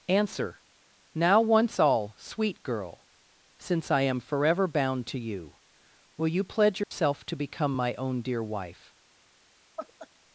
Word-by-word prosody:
Answer, 200 +2 0 0.5
now, 175 +7 +6
once 225 0 +4
all, 110 -8 +3
sweet 215 - -4
girl! 105 - -6 0.5
since 165 -3 -2
I 140 - +4
am 130 -2 +1
forever 150 +9 +2
bound 130 -6 -1
to 130 - -5
you; 100 -10 -8 0.6
will 160 +1 0
you 175 +5 +1
pledge 210 0 +2
yourself 155 -8 -1
to - - -4
become 145 -1 -2
my 125 -1 -1
own 130 -1 -3
dear 120 -1 -3
wife?" 100 -6 -8
140 Hz, 135 wpm, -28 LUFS, 120-180 Hz, 0.6 s, now